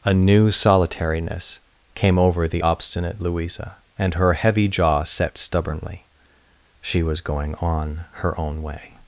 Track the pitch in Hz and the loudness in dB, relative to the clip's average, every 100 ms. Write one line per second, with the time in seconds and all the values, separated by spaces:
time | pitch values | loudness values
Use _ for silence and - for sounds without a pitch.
0 | 107 95 95 104 107 - 107 95 87 - | 2 4 6 6 4 4 4 4 2 -2
1 | 82 80 82 82 - - _ _ _ - | -4 -4 -6 -6 -8 -8 _ _ _ -2
2 | 98 90 90 87 82 87 82 82 - 90 | 2 4 4 2 -2 0 0 0 -4 -4
3 | 87 104 87 85 82 - - - _ - | -6 -4 -4 -4 -4 -6 -10 -16 _ -4
4 | 95 82 92 82 110 107 101 90 82 76 | -2 2 2 4 2 2 0 2 2 2
5 | 76 - 82 - - 87 80 78 - 90 | 0 -2 -2 -2 -2 -2 -4 -8 -10 -14
6 | _ _ _ _ _ _ _ _ - 90 | _ _ _ _ _ _ _ _ -4 0
7 | 80 78 - 73 73 73 85 80 76 78 | 0 -2 -4 -4 -4 -4 -2 -2 -4 -8
8 | 82 - 87 82 78 76 78 71 - - | -12 -6 -4 -4 -6 -6 -8 -10 -16 -20